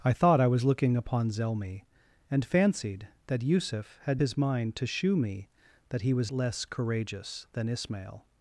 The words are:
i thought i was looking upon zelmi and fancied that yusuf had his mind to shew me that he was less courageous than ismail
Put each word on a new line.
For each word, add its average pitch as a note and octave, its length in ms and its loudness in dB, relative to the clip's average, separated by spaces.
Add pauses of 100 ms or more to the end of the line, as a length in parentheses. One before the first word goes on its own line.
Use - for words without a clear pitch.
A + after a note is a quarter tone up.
i B2+ 100 2
thought E3 280 6
i B2+ 60 6
was B2 160 4
looking C3 340 4
upon A#2 320 -2
zelmi G#2 540 -6 (460)
and C3+ 160 0
fancied A2 600 0 (200)
that A#2+ 160 -2
yusuf C3+ 600 -2
had C#3 180 0
his C3+ 180 0
mind B2+ 400 0
to B2+ 100 -4
shew F#3+ 280 0
me G2+ 340 -2 (400)
that B2+ 120 -4
he C3 120 0
was B2 180 0
less B2+ 340 -4
courageous A2+ 880 -6
than A2+ 140 -4
ismail G#2 600 -8 (140)